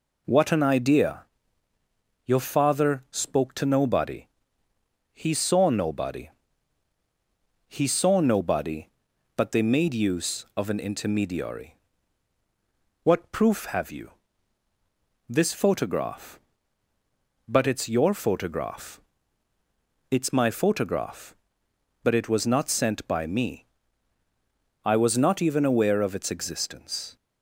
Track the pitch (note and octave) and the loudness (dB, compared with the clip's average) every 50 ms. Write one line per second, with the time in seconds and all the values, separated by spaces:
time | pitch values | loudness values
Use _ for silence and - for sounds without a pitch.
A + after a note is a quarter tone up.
0 | _ _ _ _ _ - A2 C#3+ D#3 - E3+ D#3 D3 C#3 C3+ B2+ A#2+ C3+ D3 D3 | _ _ _ _ _ 2 4 4 4 4 2 2 2 2 2 2 4 4 4 4
1 | G2+ D2+ C#2 - - _ _ _ _ _ _ _ _ _ _ _ _ _ _ _ | 4 2 -2 -8 -20 _ _ _ _ _ _ _ _ _ _ _ _ _ _ _
2 | _ _ _ _ _ - B2+ C3 - - - D3 C#3+ D3 D3 C#3 D3+ D3 C#3+ C3 | _ _ _ _ _ 0 0 0 0 0 2 4 4 4 2 2 0 0 0 -2
3 | B2+ _ - - - - - C3+ C3 - _ - D3 C#3 C3+ C3+ C#3+ B2 G#2+ E2+ | -8 _ -8 -8 -8 0 0 0 0 0 _ -4 0 2 2 2 2 2 2 0
4 | D2 - C2 A#1 - _ _ _ _ _ _ _ _ _ _ _ _ _ _ _ | 0 -2 -6 -12 -14 _ _ _ _ _ _ _ _ _ _ _ _ _ _ _
5 | _ _ _ - - D#3+ D#3 - - - F3+ F3+ F#3+ E3+ B2 G#2 F2 D#2+ D2 C2+ | _ _ _ -6 -4 -4 -2 -2 0 2 4 4 4 4 2 0 -2 -2 -4 -6
6 | C#2+ C2+ C2 B1+ B1+ - _ _ _ _ _ _ _ _ _ _ _ _ _ _ | -8 -8 -8 -12 -16 -16 _ _ _ _ _ _ _ _ _ _ _ _ _ _
7 | _ _ _ _ _ _ _ _ _ _ _ _ _ _ - - C#3 C3 - - | _ _ _ _ _ _ _ _ _ _ _ _ _ _ -4 -4 -2 -2 0 2
8 | - F3+ G3 F#3+ D#3+ B2+ A2 G2 F2 F2 E2+ D2+ D2+ D#2+ D#2 D#2 - _ _ _ | 2 4 4 4 4 4 2 2 2 0 -2 -2 -2 -4 -8 -8 -10 _ _ _
9 | _ _ _ _ _ _ _ - A2+ - - A2+ A2 A2 B2 D3 E3+ E3+ B2+ A2 | _ _ _ _ _ _ _ -4 -4 0 0 0 2 2 2 0 0 -2 -2 0
10 | G#2 G2 F2+ F2 - - - - - _ _ - G2+ G#2 G#2 G2+ - G2+ G2+ - | 0 0 0 -2 -4 -6 -8 -8 -12 _ _ -6 -4 -2 -4 -4 -4 -6 -6 -4
11 | - G#2+ G#2 G#2 G2+ F2 F2+ D#2 C2 A1+ A#1+ A#1 C2 D2 _ _ _ _ _ _ | -4 -2 -2 -2 -2 -2 -4 -6 -6 -6 -8 -12 -14 -16 _ _ _ _ _ _
12 | _ _ _ _ _ _ _ _ _ _ _ _ _ _ _ _ _ _ _ _ | _ _ _ _ _ _ _ _ _ _ _ _ _ _ _ _ _ _ _ _
13 | _ D#3 E3+ E3+ - _ - - G#3+ A3+ G#3 - - - - F#2 D#2 - D#2+ C2 | _ 4 4 4 2 _ -2 2 2 2 2 0 -6 -4 -4 -4 -4 -4 -10 -14
14 | A1 - _ _ _ _ _ _ _ _ _ _ _ _ _ _ _ _ _ _ | -14 -16 _ _ _ _ _ _ _ _ _ _ _ _ _ _ _ _ _ _
15 | _ _ _ _ _ - A#2 D3 E3+ - - - - G3+ F#3+ - C3 F#2+ - D#2+ | _ _ _ _ _ -2 0 0 0 0 0 2 2 2 2 2 -2 -2 -2 -4
16 | C2 A1 G1+ - - - - - _ _ _ _ _ _ _ _ _ _ _ _ | -4 -4 -8 -12 -18 -20 -20 -20 _ _ _ _ _ _ _ _ _ _ _ _
17 | _ _ _ _ _ _ _ _ _ - A#2 C3 B2+ C3+ B2 - - - A2+ B2 | _ _ _ _ _ _ _ _ _ 2 2 2 2 2 -2 -2 -4 0 2 2
18 | C#3+ F#3 G#3 - - A2+ F#2+ - F#2+ F2 D#2 D#2+ C2 G#1 - - - - - - | 4 2 0 0 0 -2 0 0 -2 -6 -4 -6 -6 -6 -8 -12 -16 -18 -18 -20
19 | _ _ _ _ _ _ _ _ _ _ _ _ _ _ _ _ _ _ _ _ | _ _ _ _ _ _ _ _ _ _ _ _ _ _ _ _ _ _ _ _
20 | _ _ C3 C3 - - - C3 A#2+ A2+ G#2+ - - G3+ G#3 - A#2+ F2+ F2+ C#2+ | _ _ -2 -2 -2 0 0 2 2 0 0 0 0 0 0 0 -2 -2 -2 -4
21 | A1 - - - - - - _ _ _ _ _ _ _ _ _ _ _ _ _ | -4 -6 -12 -18 -20 -20 -20 _ _ _ _ _ _ _ _ _ _ _ _ _
22 | _ A#2+ A2+ A#2 G#2+ - A2 G#2+ - A#2 A#2+ C#3 D#3 - - - B2+ A2+ G#2 - | _ 2 2 2 2 2 0 0 2 2 0 0 0 -2 -2 0 0 0 -2 -4
23 | - - F#2 E2 D#2+ D#2+ F2+ A#2+ B2+ F2+ D2 - _ _ _ _ _ _ _ _ | -4 -4 -4 -4 -2 -2 -2 -2 -2 -4 -6 -12 _ _ _ _ _ _ _ _
24 | _ _ _ _ _ _ _ _ _ _ _ _ _ _ _ _ _ G#2+ A2 A2 | _ _ _ _ _ _ _ _ _ _ _ _ _ _ _ _ _ 0 2 2
25 | A#2 A#2 G#2+ B2 C3+ E3+ F#3+ - F3 D#3+ C#3+ D3+ C#3+ C#3 B2+ A#2 G#2+ G#2 G#2 G#2 | 2 2 2 2 2 2 2 0 -2 0 0 0 0 2 2 2 2 2 2 0
26 | G#2 F#2+ G2 F#2 - - F#2 E2+ - - D#2+ - - - - - - - - - | 0 -2 -4 -6 -6 -6 -8 -6 -8 -10 -8 -8 -8 -10 -10 -20 -14 -12 -10 -10
27 | - - - _ _ _ _ _ | -10 -14 -18 _ _ _ _ _